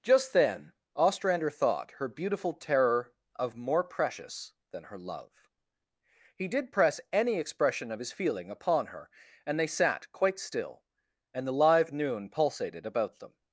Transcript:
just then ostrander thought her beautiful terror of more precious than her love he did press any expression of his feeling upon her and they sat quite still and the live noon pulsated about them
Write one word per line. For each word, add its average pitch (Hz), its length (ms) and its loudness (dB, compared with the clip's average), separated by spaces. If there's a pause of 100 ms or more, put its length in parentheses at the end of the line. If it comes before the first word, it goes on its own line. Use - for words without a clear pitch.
just 262 300 4
then 101 400 4 (220)
ostrander 175 540 2
thought 110 440 0
her 135 140 -6
beautiful 180 460 -4
terror 123 600 2 (220)
of 120 220 -4
more 135 260 0
precious - 680 -6 (180)
than 85 140 -10
her 101 120 -14
love 85 520 -12 (840)
he 185 120 -6
did 247 240 -2
press 165 300 4 (100)
any 226 260 2
expression 139 540 -2
of 110 80 -6
his 120 140 -8
feeling 104 360 -2
upon 127 380 -2
her 78 220 -14 (360)
and 151 140 -2
they 160 80 0
sat - 460 -2
quite 190 260 0
still 82 440 -8 (500)
and 131 120 -6
the 131 60 -4
live 160 400 4
noon 131 380 -4
pulsated 113 560 -2
about 107 340 -4
them 107 140 -18 (200)